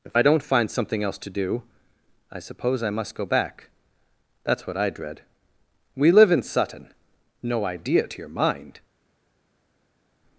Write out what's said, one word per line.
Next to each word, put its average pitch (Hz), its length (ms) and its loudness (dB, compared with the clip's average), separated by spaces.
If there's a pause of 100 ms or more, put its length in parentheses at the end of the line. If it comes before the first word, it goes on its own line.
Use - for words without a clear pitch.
If - 140 -2
I 120 80 4
don't 147 200 4
find 120 280 0
something 107 320 -2
else 101 160 -4
to 98 120 -12
do 98 320 -4 (680)
I 95 80 -12
suppose 120 440 -4
I 107 80 -2
must 110 240 -6
go 104 100 -6
back. 98 440 -4 (760)
That's 127 220 -2
what 87 100 -6
I 101 140 0
dread. 78 320 -10 (760)
We 147 140 4
live 202 200 8
in 147 120 4
Sutton. - 480 -4 (520)
no 117 220 -2
idea 95 420 0
to - 120 -14
your 78 100 -12
mind. 80 500 -4 (1600)